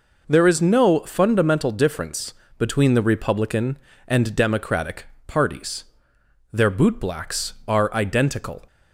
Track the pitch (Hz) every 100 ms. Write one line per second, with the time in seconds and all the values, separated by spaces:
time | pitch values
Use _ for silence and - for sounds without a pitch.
0 | _ _ - 156 175 160 170 240 233 160
1 | - - 196 214 156 156 135 107 147 -
2 | 80 - - - _ _ 120 - 139 120
3 | 107 107 - 104 110 113 123 139 _ _
4 | - 123 113 107 113 107 - 95 80 -
5 | - - - 156 127 67 - - - _
6 | _ _ _ _ _ 110 107 98 190 226
7 | 92 80 - - - - - 107 104 110
8 | 101 117 139 120 - - - _ _